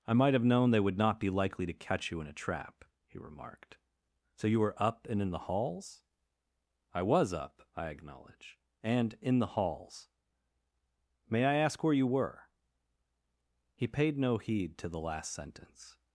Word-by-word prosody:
"I 115 - +1
might 135 +4 +6
have 130 -3 +4
known 125 0 +6
they 110 - +6
would 100 -2 +1
not 110 0 +3
be 100 - 0
likely 95 -1 -1
to 85 - -6
catch - - -4
you 85 -1 -6
in 75 - -10
a 70 - -15
trap," - - -7 0.2
he - - -19
remarked. - - -16 0.6
"So 110 - -3
you 110 +1 +4
were 105 -2 0
up 115 +2 0
and 105 -3 0
in 95 -2 -2
the 80 - -5
halls?" - - -5 0.9
"I - - -2
was - - +4
up," - - -9
I 80 - -6
acknowledge, 70 -3 -16 0.2
"and 115 0 +1
in 125 -1 +3
the 115 - +2
halls. - - -4 1.2
May 115 +3 +3
I 140 +1 +4
ask 150 0 +1
where 160 -1 +4
you 135 -2 +4
were?" 130 +1 -2 1.3
He - - -2
paid 150 +1 +1
no 125 -4 +2
heed 100 -7 -4
to 85 - -7
the 85 -1 -7
last 80 -1 -6
sentence. - - -14
110 Hz, 180 wpm, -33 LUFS, 90-125 Hz, 1.3 s, might